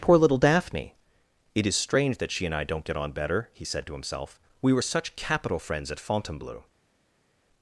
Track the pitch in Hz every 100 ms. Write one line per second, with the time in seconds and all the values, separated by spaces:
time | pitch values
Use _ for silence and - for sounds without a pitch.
0 | - 175 156 131 143 170 - 80 58 _
1 | _ _ _ _ _ 110 101 - - 139
2 | 139 120 82 - 87 78 73 80 78 76
3 | 73 67 76 92 117 - 80 78 - 71
4 | - 67 69 - _ _ 131 127 - 165
5 | - - - 156 - 85 - 78 71 71
6 | - 107 - 73 64 57 _ _ _ _
7 | _ _ _ _ _ _